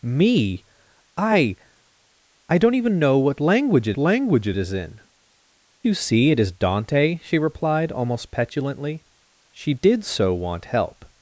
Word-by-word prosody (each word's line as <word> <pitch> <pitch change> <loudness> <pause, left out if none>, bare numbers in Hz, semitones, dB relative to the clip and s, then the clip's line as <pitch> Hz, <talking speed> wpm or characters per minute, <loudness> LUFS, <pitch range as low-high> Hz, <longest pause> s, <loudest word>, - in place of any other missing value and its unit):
"Me! 120 - +1 0.5
I! 190 - +2 0.9
I 165 - +4
don't 230 +6 +4
even 240 -7 +1
know 135 -3 +4
what 140 +2 0
language 175 - +3
it 105 - -2
language 160 - +2
it 100 -1 -3
is 95 -1 -4
in!" 90 -6 -8 0.8
"You 225 -4 +2
see 125 -4 +3
it 155 - +3
is 105 -4 +1
Dante?" 110 - 0
she 165 - 0
replied, 155 0 -1
almost 120 -1 -5
petulantly; 140 +4 -5 0.5
she 150 - -4
did 205 - +2
so 95 - 0
want 90 -1 -7
help. - - -4
145 Hz, 145 wpm, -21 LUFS, 110-175 Hz, 0.9 s, I